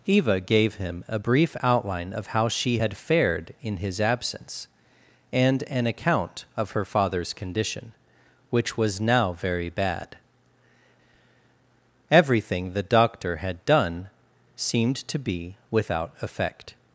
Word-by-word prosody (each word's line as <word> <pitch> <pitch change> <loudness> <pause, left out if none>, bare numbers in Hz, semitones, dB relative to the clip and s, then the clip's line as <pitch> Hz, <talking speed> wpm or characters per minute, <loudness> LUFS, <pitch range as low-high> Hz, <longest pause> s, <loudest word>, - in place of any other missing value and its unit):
Eva 195 - +4
gave 110 +3 +3
him 90 -3 -7
a 110 - -3
brief 125 +10 +3
outline 100 -7 0
of 110 -2 -7
how 110 +1 +1
she 120 +2 +1
had 110 -3 -1
fared 85 - +1
in 105 -3 -5
his 95 +1 -5
absence 120 +3 -2 0.6
and 130 +2 +3
an 125 -5 -1
account 115 - -1
of - - -3
her - - -2
father's 95 -4 0
condition, 110 +4 -5 0.6
which 120 -1 0
was 105 -2 0
now 115 -5 +3
very 85 -1 -3
bad. 95 0 -4 1.9
Everything 110 - +5
the 100 +1 -2
doctor 115 -7 +3
had 95 0 -7
done 95 - +3 0.5
seemed 120 +3 +1
to 155 - -5
be 90 -6 -6 0.2
without 90 -7 -1
effect. - - -6
105 Hz, 130 wpm, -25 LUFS, 90-120 Hz, 1.9 s, Everything